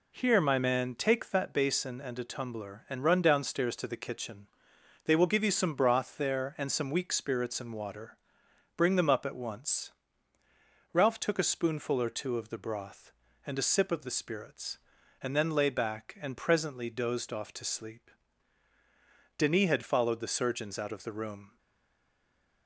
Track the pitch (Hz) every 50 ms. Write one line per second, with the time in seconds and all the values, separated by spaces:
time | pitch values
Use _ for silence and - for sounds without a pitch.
0 | _ _ _ - - 254 240 196 156 143 135 131 127 127 127 127 127 127 120 -
1 | - 214 233 226 - - - 190 185 - 131 143 139 139 131 - - 135 123 127
2 | 143 131 120 120 120 - - - 131 123 113 113 101 98 98 113 - - 135 127
3 | 135 156 180 185 170 160 147 143 139 - - - 127 120 - - - 113 120 -
4 | - - 117 - - - 110 101 101 _ _ _ _ _ _ _ _ _ - _
5 | _ - 160 160 180 165 208 214 208 208 180 - 196 170 147 131 135 123 120 131
6 | 123 - - - 147 135 135 131 131 139 - - 143 139 - - 147 135 143 180
7 | 180 - - - - - 135 123 123 120 - - 123 117 113 107 107 101 98 107
8 | 110 - - _ _ _ _ _ _ _ _ _ _ _ _ - 170 180 190 185
9 | 170 151 135 - - 135 127 131 123 113 104 117 139 - - - - - _ _
10 | _ _ _ _ _ _ _ _ _ _ _ _ _ _ _ _ _ _ - 170
11 | 190 226 - - - - - - 170 - - - - 165 156 151 - - 143 127
12 | 120 117 - - - 135 120 117 110 107 117 104 - 113 110 104 98 98 - -
13 | - - _ _ _ _ _ _ _ 147 135 135 127 - - - 190 - 175 151
14 | - 127 - - - - 113 104 110 - - - - - - _ _ _ _ _
15 | _ _ _ _ - 131 139 147 160 165 156 147 143 143 127 127 117 110 110 110
16 | - - - 196 165 139 131 - - - 165 160 156 151 131 123 120 117 113 120
17 | 123 117 120 117 - - 117 107 104 - _ - - - - - 110 110 113 117
18 | _ - - _ _ _ _ _ _ _ _ _ _ _ _ _ _ _ _ _
19 | _ _ _ _ _ _ _ - 151 147 160 196 202 170 151 123 - - 143 127
20 | 120 117 117 110 117 104 - - 127 123 117 - 113 104 95 - 104 104 107 98
21 | - 117 101 107 110 107 104 101 101 98 _ _ _ _ _ _ _ _ _ _
22 | _ _ _ _ _ _ _ _ _ _ _ _ _